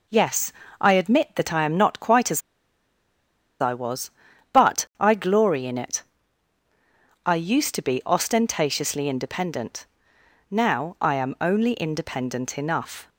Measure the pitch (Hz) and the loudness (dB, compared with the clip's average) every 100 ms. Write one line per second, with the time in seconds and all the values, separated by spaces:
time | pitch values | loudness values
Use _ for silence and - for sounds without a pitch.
0 | _ 214 151 - - - - - 202 190 | _ 2 2 0 -6 -10 -20 0 4 4
1 | 180 269 - - - 160 151 165 185 - | 4 2 2 -4 -2 0 0 2 2 0
2 | - 240 - 160 _ _ _ _ _ _ | 2 2 4 -6 _ _ _ _ _ _
3 | _ _ _ _ _ _ 127 123 120 127 | _ _ _ _ _ _ -4 -2 -6 -6
4 | - _ _ _ _ 262 208 - - - | -10 _ _ _ _ 4 4 2 -8 0
5 | 208 214 180 208 214 143 127 123 123 - | 2 2 2 2 2 0 -2 -6 -6 -10
6 | _ _ _ _ _ _ _ _ _ _ | _ _ _ _ _ _ _ _ _ _
7 | _ _ - 170 170 262 - - 135 127 | _ _ -2 -2 2 0 0 -4 -2 -2
8 | - 175 - 226 226 - 147 - 147 147 | 0 -2 2 0 0 0 -2 -2 -4 -4
9 | 143 131 135 - 180 143 113 - - _ | -4 -4 -6 -6 -6 -6 -8 -12 -20 _
10 | _ _ _ _ _ 202 233 123 156 - | _ _ _ _ _ -2 0 0 -4 -2
11 | 160 139 131 - 165 208 233 233 160 156 | 0 0 -2 -2 0 2 0 -2 -4 -4
12 | - 135 127 123 127 - 151 156 - - | -6 -6 -4 -4 -6 -6 -2 -4 -4 -16
13 | - | -18